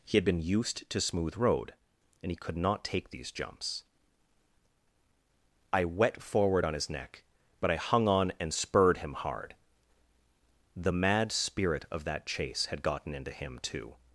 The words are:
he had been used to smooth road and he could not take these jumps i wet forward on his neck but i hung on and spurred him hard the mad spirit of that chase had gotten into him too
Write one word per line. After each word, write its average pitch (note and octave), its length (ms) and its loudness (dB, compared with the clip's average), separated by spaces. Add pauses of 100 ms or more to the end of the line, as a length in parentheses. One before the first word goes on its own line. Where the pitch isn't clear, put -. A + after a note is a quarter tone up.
he - 140 2
had G2 80 6
been F2+ 180 2
used G2 480 -2
to G#2 100 -2
smooth E2 380 -2
road G2 360 0 (480)
and F#2 100 -6
he E2 40 -4
could E2+ 220 -8
not F#2+ 260 0
take - 260 -4
these - 220 -12
jumps - 520 -10 (1900)
i F#2+ 120 2
wet F2+ 380 0
forward F#2+ 440 2
on D#2 100 -2
his D2+ 160 -6
neck C2+ 340 -10 (360)
but F2 120 2
i E2 60 2
hung A#2 300 2
on F#2+ 320 4
and E2 140 -2
spurred F#2 460 4
him D2 160 -8
hard - 400 -6 (1200)
the F2+ 180 0
mad G2+ 400 2
spirit E2+ 580 -2
of D#2+ 140 -6
that D2+ 220 -6
chase - 400 -4
had D2 160 -8
gotten D2+ 320 -4
into C2+ 180 -8
him C2+ 300 -10
too A#1+ 340 -8 (180)